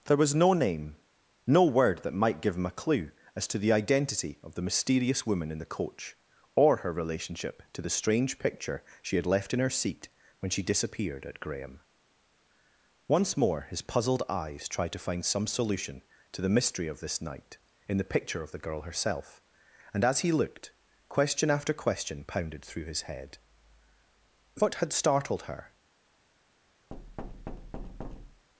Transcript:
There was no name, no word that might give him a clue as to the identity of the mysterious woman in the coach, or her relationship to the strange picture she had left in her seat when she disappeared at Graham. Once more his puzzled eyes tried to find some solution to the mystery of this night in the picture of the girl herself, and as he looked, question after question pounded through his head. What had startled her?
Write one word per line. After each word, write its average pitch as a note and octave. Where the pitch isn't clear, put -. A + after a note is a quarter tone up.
There D3
was C#3+
no F3
name, E2
no D#3+
word A#2+
that C2+
might G2
give G2
him F2+
a F2+
clue G#2+
as G#2
to A2+
the G#2
identity G#2+
of E2
the F2
mysterious B2
woman F2
in D#2+
the D#2
coach, -
or C#3
her F2+
relationship E2
to -
the E2+
strange A#2
picture -
she -
had F2+
left F#2+
in B2
her C3
seat -
when G2
she F#2+
disappeared F2+
at C#2+
Graham. C2+
Once F3+
more F2
his -
puzzled B2
eyes D#2
tried E2+
to -
find F2
some G#2
solution G2+
to -
the F#2
mystery G2
of D2+
this -
night -
in G2+
the G2
picture -
of D#2
the D#2+
girl D#2
herself, E2
and G2+
as C3
he F3
looked, -
question D3
after D3
question D#2+
pounded D#2
through E2
his D#2
head. C#2
What G#3
had -
startled C#3
her? -